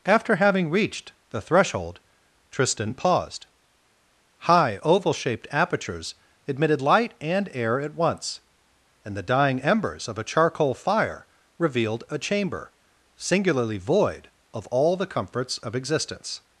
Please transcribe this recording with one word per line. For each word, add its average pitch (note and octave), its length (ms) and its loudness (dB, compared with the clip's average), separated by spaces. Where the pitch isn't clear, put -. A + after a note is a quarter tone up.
After G#3+ 320 4
having F#3+ 320 4
reached F3 440 -2
the A2 120 -4
threshold F#2+ 580 2
Tristan A2+ 440 -2
paused. D#3+ 520 0
High, D3+ 420 2
oval F3 320 4
shaped - 380 -4
apertures C#3+ 640 -2
admitted C#3+ 340 0
light F#3+ 400 2
and F#3 320 -4
air A#2+ 280 -2
at D3+ 140 -8
once, D3+ 460 -2
and G2+ 120 -8
the G2+ 60 -6
dying C3 400 2
embers C#3+ 460 -2
of A2+ 100 -8
a A2 60 -6
charcoal D#3 500 2
fire D#3 520 -2
revealed A#2 520 0
a D3 80 -6
chamber, E3+ 540 -4
singularly C3+ 640 0
void G#2 520 0
of A2 120 -8
all D3+ 300 2
the F3+ 120 -4
comforts - 520 -4
of A2+ 160 -10
existence. C3 680 -6